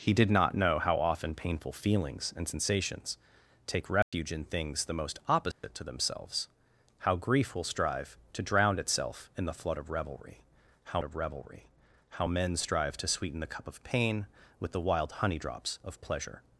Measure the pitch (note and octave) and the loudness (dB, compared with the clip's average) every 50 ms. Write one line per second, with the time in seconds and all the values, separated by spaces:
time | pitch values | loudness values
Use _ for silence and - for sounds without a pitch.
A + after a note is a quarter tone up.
0 | - A2+ G#2 A#2 A#2 G2 G#2 F#2+ E2+ - - G2 F#2+ F2 D#2 D2+ - F2 E2 D#2 | 4 4 6 6 6 8 8 6 6 4 4 4 4 4 4 4 4 2 4 4
1 | D#2+ E2 D#2+ - - E2 D#2 - - - E2+ D#2 - C2 C2+ - - G2+ G#2 G2+ | 4 2 2 0 -2 -6 -6 -4 -2 -2 -2 -2 -4 -8 -10 -2 2 4 4 4
2 | E2 C#2 A#1+ - - - - - E2+ - - D#2 - - G#2 G2 F#2 - - - | 2 0 -4 -6 -8 -8 -4 -4 -6 -4 -2 -2 0 0 0 0 0 -2 -6 -8
3 | - - - _ _ _ _ - _ _ _ _ _ - - F2+ - - F#2 G2 | -8 -10 -10 _ _ _ _ -20 _ _ _ _ _ -2 -2 -2 -2 2 2 2
4 | G#2 _ - E2+ D#2 - E2 D#2 D2+ - - E2+ D#2+ D2+ C#2+ D2 - - E2 D#2+ | 4 _ 0 -4 -2 -2 -4 -6 -4 -2 -2 -2 -2 -2 -4 -4 -4 -2 -2 -4
5 | D2+ C#2+ - - _ - D3+ E3 - F2+ - _ - - - - D#2+ - B1 B1+ | -4 -4 -6 -8 _ 0 0 2 2 -2 -6 _ -12 -14 -12 -10 -10 -10 -6 -4
6 | - - - - - - - - - _ _ _ _ _ _ _ _ _ _ _ | -4 -4 -4 -6 -12 -6 -6 -6 -6 _ _ _ _ _ _ _ _ _ _ _
7 | - G2 F#2 F2 - - B2+ C#3 B2+ - - F2+ E2 - - - E2+ D#2 C2+ C2+ | 0 2 2 2 2 4 4 4 4 2 -2 -6 -4 -4 0 0 0 2 0 -2
8 | C#2 - - - - _ - - G2 - G#2 G2 G#2 G#2 F#2+ E2+ D#2 - - - | -6 -8 -14 -20 -20 _ -8 -8 -4 2 4 6 6 6 4 2 0 0 0 0
9 | C2+ A#1 A#1 - - - _ - F#2+ E2 - - - E2+ D#2+ D2+ D2 D#2+ E2 D#2+ | 0 -4 -6 -10 -18 -10 _ -2 -2 -2 -2 -2 -2 -2 -2 -2 -4 -4 -4 -4
10 | D2+ C#2+ C2+ A#1 - - - - - - - - _ - _ _ _ - - F2+ | -2 -4 -8 -12 -12 -16 -18 -20 -20 -20 -20 -20 _ -20 _ _ _ -2 -2 -2
11 | C#2+ C#2+ D#2+ E2 D#2+ D#2 C#2+ C2+ A#1+ G#1 - - - - _ _ _ _ _ _ | -2 -2 -4 -4 -4 -4 -4 -8 -12 -12 -18 -18 -20 -20 _ _ _ _ _ _
12 | _ _ - - F2+ E2+ F2 F2+ F2+ F2+ F2 D#2 - - F2+ D#2+ D2+ D2 - - | _ _ -2 0 0 2 2 2 2 2 0 -2 0 0 0 2 2 0 -2 -4
13 | - F2+ - - - E2 C#2+ D#2+ D#2+ - - - - - - - _ - - B2 | -4 -4 -2 -2 -2 -4 -4 -4 -6 -6 -8 -10 -10 -10 -12 -12 _ -2 0 2
14 | A#2 A2+ G#2+ G#2+ G#2 - - - - - _ _ G2+ - - F#2 E2 F#2+ F2 D#2+ | 2 2 2 -2 -4 -8 -12 -20 -20 -20 _ _ -8 -4 -4 0 2 2 2 2
15 | D2+ D2+ - - - G2+ E2+ D2+ - C#2 A#1+ - - - - - - F#2+ - - | 2 -2 0 0 2 2 2 0 -4 -6 -8 -6 -8 -8 -8 -8 -10 -12 -12 -12
16 | - - D#2+ D2 - - - - _ _ _ | -6 -4 -4 -4 -4 -8 -12 -16 _ _ _